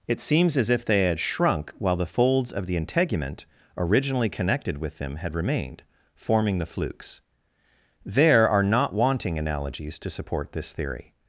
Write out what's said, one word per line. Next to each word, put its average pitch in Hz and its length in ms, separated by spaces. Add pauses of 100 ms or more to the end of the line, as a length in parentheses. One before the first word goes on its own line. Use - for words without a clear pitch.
It 117 120
seems 165 380
as 113 120
if 120 140
they 101 200
had 87 160
shrunk 110 580
while 92 180
the 87 100
folds 127 480
of 95 140
the 90 100
integument 82 720 (320)
originally 120 520
connected 95 480
with 76 200
them 71 200
had 80 160
remained, 85 500 (320)
forming 107 420
the 85 80
flukes. - 560 (840)
There 120 420
are 101 160
not 110 300
wanting 110 440
analogies 76 640
to 95 100
support 78 420
this - 220
theory. 69 400 (160)